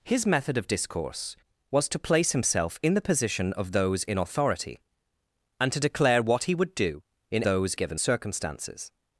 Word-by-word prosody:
His 240 0 +1
method 145 - +2
of 105 -6 -2
discourse - - -4 0.3
was 140 +1 +3
to - - -2
place 165 0 +3
himself 85 - +1
in 160 +5 +3
the 210 - -1
position 115 - +1
of 95 -1 -6
those 95 -1 +1
in 105 0 -3
authority 90 - -1 0.8
and 130 +1 +2
to 150 - -1
declare 145 -5 +4
what 120 +2 +2
he 180 - +1
would 185 +1 -1
do 75 -3 -2 0.3
in 110 +1 0
those 95 -3 +1
given - - -4
circumstances. - - -3
125 Hz, 170 wpm, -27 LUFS, 95-160 Hz, 0.8 s, declare